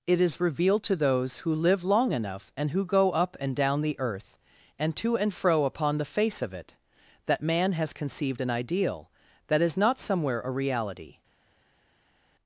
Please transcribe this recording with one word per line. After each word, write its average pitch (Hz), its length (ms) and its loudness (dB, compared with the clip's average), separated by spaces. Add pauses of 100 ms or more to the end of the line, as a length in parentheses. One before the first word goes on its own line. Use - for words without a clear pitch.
It 175 120 2
is 175 200 0
revealed 180 460 2
to 196 100 0
those 131 420 0
who 165 160 -2
live 170 300 2
long 208 280 2
enough 104 460 -4
and 147 140 -2
who 185 140 0
go 190 260 4
up 170 280 -2
and 135 160 -4
down 139 260 2
the 151 180 -2
earth, 110 400 -6 (400)
and 156 180 -2
to 233 180 0
and 208 160 0
fro 165 340 2
upon 147 340 0
the 147 100 -2
face 214 320 -2
of 95 140 -6
it, 85 200 -14 (520)
that 143 160 0
man 170 300 2
has 160 200 -2
conceived 135 480 -4
an 123 100 -2
ideal 120 640 -2 (360)
that 151 140 2
is 165 140 0
not 220 240 2
somewhere 147 400 -2
a 127 120 -4
reality. 117 680 -4 (1300)